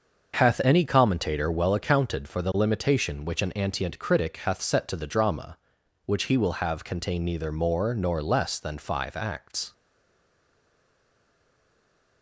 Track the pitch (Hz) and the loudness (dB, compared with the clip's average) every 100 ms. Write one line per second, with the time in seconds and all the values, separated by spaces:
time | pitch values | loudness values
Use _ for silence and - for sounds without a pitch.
0 | _ _ _ - 123 - 127 165 147 135 | _ _ _ 4 4 4 4 4 6 4
1 | 117 85 - 76 80 82 87 107 - 139 | 6 2 0 0 0 2 2 2 2 2
2 | 131 71 71 90 90 95 107 110 - 139 | 2 -4 -6 -4 -2 2 2 2 2 0
3 | - 73 76 82 95 101 98 - 90 - | 0 -4 -4 -2 -2 -2 -2 -2 -4 -4
4 | - 175 85 - - 92 - 139 - 87 | -2 0 0 -4 -4 -2 0 0 -2 -6
5 | 76 110 110 80 - - _ _ _ _ | -2 2 2 0 -8 -18 _ _ _ _
6 | - 101 - 131 98 - 85 80 - 87 | -4 -2 2 2 2 0 -2 -4 -6 -6
7 | - 87 85 82 78 78 85 85 107 120 | -2 -2 -2 -2 -4 0 0 0 -2 0
8 | 90 82 76 123 85 - 78 78 - 73 | 0 0 0 0 -2 -4 -6 -8 -6 -4
9 | 65 78 107 76 _ - - _ _ _ | -4 -6 -6 -8 _ -8 -8 _ _ _
10 | _ _ _ _ _ _ _ _ _ _ | _ _ _ _ _ _ _ _ _ _
11 | _ _ _ _ _ _ _ _ _ _ | _ _ _ _ _ _ _ _ _ _
12 | _ _ | _ _